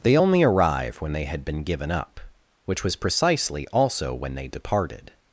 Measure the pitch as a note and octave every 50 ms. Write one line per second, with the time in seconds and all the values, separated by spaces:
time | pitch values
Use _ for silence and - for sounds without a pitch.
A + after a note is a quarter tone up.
0 | - A#2 C3 D#3 F#3 F#3+ F#3 F3+ E3 B2 F#2+ F#2+ F2+ D#2+ C#2+ C2 C2 A#1+ - -
1 | D#2+ D#2 D2 D#2 D2 C#2+ E2 D2+ C2 D2 D2+ D#2 D2 F2 E2+ C#2 C#2+ D2 F2 E2
2 | - _ _ - - - _ _ _ _ _ _ _ - F#2 - - F#2+ - -
3 | - F#2+ - - D#3+ F3 E3+ C#3+ - - C#2+ D2 C#2 - - A#2+ C3+ B2+ - -
4 | D#2 B1+ B1+ A#1+ C2+ C2+ C2 C2+ C2+ B1+ - - _ - G#2+ G#2 F2+ D2 A1+ A1+
5 | - - _ _ _ _